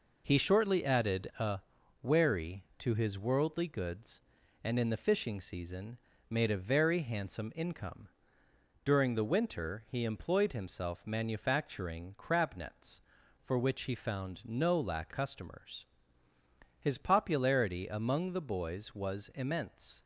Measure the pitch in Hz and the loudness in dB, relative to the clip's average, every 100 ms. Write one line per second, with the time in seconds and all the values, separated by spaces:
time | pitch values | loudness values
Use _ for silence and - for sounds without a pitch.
0 | _ _ - 143 - 202 202 190 139 127 | _ _ 4 4 6 4 6 2 4 4
1 | 107 95 - - 110 98 _ _ _ _ | 4 0 -2 -4 -2 -2 _ _ _ _
2 | 120 160 156 95 80 92 - _ 123 110 | 2 4 4 2 -2 -8 -14 _ 0 2
3 | 110 98 107 135 156 170 170 113 87 90 | 0 0 0 2 0 -2 -4 -2 -4 -6
4 | - - _ _ _ _ 110 120 117 110 | -10 -18 _ _ _ _ -2 0 2 0
5 | - 208 - 101 - 90 87 90 104 120 | 2 2 0 -6 -6 -8 -6 -8 -10 -14
6 | _ _ _ 113 113 101 92 143 160 175 | _ _ _ 0 2 2 2 2 4 2
7 | 127 107 95 - 107 - 170 - 95 - | -2 -4 -4 -4 -6 -4 -6 -4 -8 -10
8 | 104 _ _ _ _ _ _ _ - 143 | -18 _ _ _ _ _ _ _ 2 4
9 | 131 113 107 185 233 - 80 104 - 123 | 4 2 2 2 0 -2 -4 -6 -6 -2
10 | 113 107 - 185 208 120 92 - 87 85 | -2 -2 0 2 2 0 -6 -4 -4 -4
11 | - 110 113 110 - 139 - - 87 82 | -4 -2 -2 -2 0 0 -2 -8 -6 -6
12 | 87 101 - 170 160 92 76 _ - - | -10 -14 0 0 2 -2 -10 _ -16 -16
13 | _ - _ _ - 127 131 131 - 120 | _ -20 _ _ -2 2 2 0 -4 -4
14 | - 98 95 90 - 117 170 175 104 80 | -2 -4 -4 -8 -6 0 2 2 2 -2
15 | 80 - 139 - 87 - - - - _ | -4 -4 -4 -6 -12 -14 -14 -16 -16 _
16 | _ _ _ _ _ _ - _ 147 127 | _ _ _ _ _ _ -20 _ -2 -2
17 | - 190 - 147 127 135 104 87 92 107 | 4 4 4 2 4 4 2 0 -4 -2
18 | 113 143 185 180 139 95 82 92 107 104 | 0 0 0 -4 -2 -2 -2 -4 -8 -4
19 | 98 98 - - 131 165 107 - - - | -4 -4 -8 -6 -2 -2 -4 -10 -12 -12